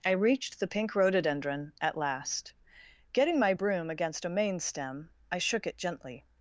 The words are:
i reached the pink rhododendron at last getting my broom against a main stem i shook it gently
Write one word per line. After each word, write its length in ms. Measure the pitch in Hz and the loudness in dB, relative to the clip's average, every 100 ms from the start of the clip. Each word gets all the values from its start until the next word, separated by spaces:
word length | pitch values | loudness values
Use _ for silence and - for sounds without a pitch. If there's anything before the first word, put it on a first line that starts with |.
i 100 | 185 | 2
reached 460 | 185 214 262 - - | 4 4 2 -2 -6
the 60 | |
pink 300 | 190 208 214 | -4 -2 -2
rhododendron 760 | 202 190 185 156 143 143 143 147 _ | 4 4 6 2 0 -2 -4 -6 _
at 160 | 156 | -2
last 580 | 156 143 131 147 - - _ _ - - - _ | 0 -2 -2 -4 -6 -8 _ _ -20 -20 -20 _
getting 260 | - 302 320 | 2 4 4
my 160 | 202 | 2
broom 380 | 185 202 185 160 | 2 0 0 -2
against 360 | 160 165 156 | -2 -2 -2
a 40 | 175 | -2
main 300 | 180 208 185 | 0 0 -2
stem 500 | - 151 135 135 160 _ _ | -4 -6 -6 -8 -12 _ _
i 80 | 180 | -4
shook 260 | - 233 | -2 -2
it 140 | 170 - | -4 -6
gently 440 | 180 170 131 123 _ _ | -6 -6 -12 -14 _ _